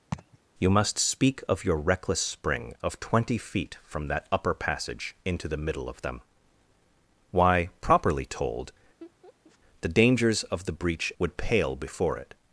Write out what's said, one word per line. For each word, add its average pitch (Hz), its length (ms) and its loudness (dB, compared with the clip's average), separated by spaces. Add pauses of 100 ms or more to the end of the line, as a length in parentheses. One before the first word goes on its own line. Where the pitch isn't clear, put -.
(580)
You 92 120 4
must - 260 2
speak - 500 0
of - 160 0
your 82 140 2
reckless 87 420 0
spring - 640 -4
of - 180 -4
twenty 117 380 0
feet - 460 -6
from 76 240 -8
that 73 240 -2
upper 92 240 0
passage - 680 -6
into 87 240 -4
the 76 160 -4
middle 69 240 -4
of 62 140 -12
them. 64 200 -6 (1080)
Why, 90 400 4 (100)
properly 82 460 2
told, 62 480 -6 (1080)
the 95 60 -4
dangers 113 560 4
of 92 220 -6
the 92 60 -2
breach 82 460 -2
would 85 180 -2
pale 71 400 0
before 73 400 -2
it." - 180 -14 (180)